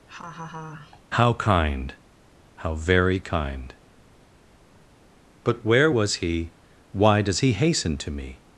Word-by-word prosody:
How 120 0 +4
kind, 75 - 0 0.6
how 80 - -7
very 90 +4 +2
kind! 70 -8 -7 1.7
But 120 -1 -2
where 130 +8 +5
was 105 -7 +1
he, 85 -2 -5 0.4
why 105 +1 +4
does 100 -1 -1
he 135 -2 +3
hasten 150 - 0
to - - -8
me?" 65 -2 -13
90 Hz, 105 wpm, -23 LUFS, 75-110 Hz, 1.7 s, where